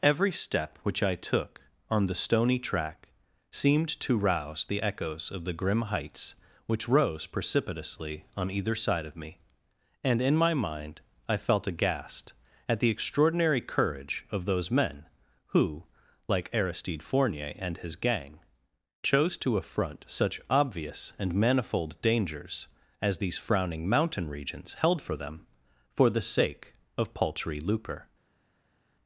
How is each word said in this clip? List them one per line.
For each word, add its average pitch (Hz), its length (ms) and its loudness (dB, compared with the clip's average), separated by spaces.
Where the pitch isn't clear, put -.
Every 147 280 4
step - 500 -2
which 101 220 0
I 95 100 2
took - 480 -2
on 104 200 2
the 92 80 0
stony 120 420 2
track 80 540 -4
seemed 147 360 4
to 123 180 2
rouse 82 480 0
the 101 160 -2
echoes 85 480 -4
of 90 160 -6
the 87 80 -2
grim 98 300 0
heights 98 500 -4
which 113 240 -2
rose 117 380 2
precipitously 80 1000 -4
on 95 140 -2
either 98 240 -2
side 87 320 0
of 76 100 -12
me, 78 260 -12
and 120 160 2
in 135 160 2
my 165 200 2
mind 78 460 -4
I 110 80 2
felt 104 300 2
aghast 85 680 -2
at 117 120 0
the 120 100 4
extraordinary 156 720 2
courage 71 720 -2
of 92 140 -4
those 92 260 0
men 87 340 0
who, 87 360 2
like 92 240 2
Aristide 92 520 -2
Fournier 85 560 0
and 87 180 -2
his 85 180 -6
gang, 78 440 -2
chose 139 340 2
to 120 200 0
affront 82 500 -4
such - 420 0
obvious 123 720 0
and 92 160 0
manifold 107 680 0
dangers 98 680 -2
as 101 160 0
these 92 180 -2
frowning 87 500 0
mountain 113 420 0
regions 73 440 -8
held 170 260 2
for - 160 -4
them 73 300 -10
for 127 180 6
the 107 140 2
sake - 500 0
of 113 160 -2
paltry 78 460 -2
lucre. 87 500 -4